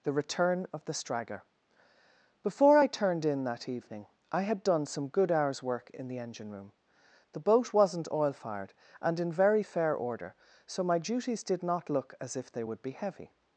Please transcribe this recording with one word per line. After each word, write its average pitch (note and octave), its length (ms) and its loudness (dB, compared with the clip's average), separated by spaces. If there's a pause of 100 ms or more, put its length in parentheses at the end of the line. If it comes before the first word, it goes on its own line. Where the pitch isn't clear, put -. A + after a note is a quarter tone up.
The D3+ 80 -2
Return F3+ 600 0
of D3+ 120 -10
the D#3 100 -6
Straggler A2+ 480 -6 (960)
Before C#4+ 380 6
I C#4+ 80 8
turned F3 400 0
in C#3 180 2
that B2 240 -4
evening A2+ 380 -10 (260)
I F#3 120 0
had G3+ 200 -2
done D#3+ 220 4
some C#3 240 -6
good F#3+ 200 2
hours' D3 320 2
work B2 280 -4
in C3 180 -12
the B2+ 100 -8
engine A#2 320 -10
room. G2 220 -14 (600)
The D#3+ 60 -8
boat A3+ 340 4
wasn't F3 360 4
oil D3 220 2
fired, G2+ 400 -8 (300)
and E3+ 180 0
in E3+ 100 -2
very G3+ 320 4
fair E3 320 -2
order, A2+ 420 -6 (300)
so - 180 -6
my F3 160 2
duties A#3 440 -4
did F3+ 180 -2
not F3 280 -4
look C#3 280 -2
as B2+ 160 -10
if B2+ 160 -8
they A#2+ 140 -6
would A2 220 -6
be C3 80 -6
heavy. E3+ 400 -10 (240)